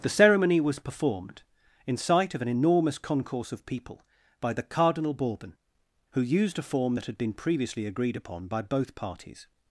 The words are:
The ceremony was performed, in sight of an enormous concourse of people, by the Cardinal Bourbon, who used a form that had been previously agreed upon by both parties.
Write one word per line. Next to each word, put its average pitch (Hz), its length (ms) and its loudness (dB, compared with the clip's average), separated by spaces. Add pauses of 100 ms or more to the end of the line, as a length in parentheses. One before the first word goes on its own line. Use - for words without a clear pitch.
The 196 80 -2
ceremony 190 500 6
was 147 200 0
performed, 104 640 -4 (420)
in 127 100 0
sight 185 380 2
of 135 80 -6
an 120 60 -2
enormous 151 500 2
concourse 131 540 -4
of - 160 -12
people, - 340 -10 (380)
by 117 120 -2
the 117 120 -4
Cardinal 160 500 2
Bourbon, 120 420 -4 (580)
who 131 80 0
used 170 360 0
a 156 60 -4
form 127 320 -2
that - 140 -4
had 113 100 -10
been 117 160 -2
previously 127 540 -4
agreed 120 280 -2
upon 92 320 -10
by 110 140 -4
both 131 340 -2
parties. - 520 -12 (240)